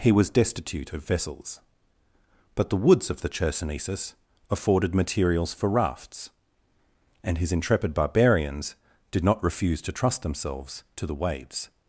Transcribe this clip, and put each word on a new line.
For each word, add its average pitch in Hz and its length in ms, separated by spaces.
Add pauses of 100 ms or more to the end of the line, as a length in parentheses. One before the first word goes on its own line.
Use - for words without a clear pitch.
He 120 100
was 101 200
destitute - 640
of 76 120
vessels; - 560 (920)
but - 160
the 98 120
woods - 280
of - 100
the 85 80
Chersonesus 78 880 (340)
afforded 95 460
materials 87 580
for - 160
rafts, - 600 (920)
and 87 140
his 82 140
intrepid 87 420
Barbarians 76 840 (360)
did 90 120
not 101 200
refuse 87 400
to - 80
trust - 320
themselves 69 600 (120)
to - 80
the 80 100
waves. 71 540 (200)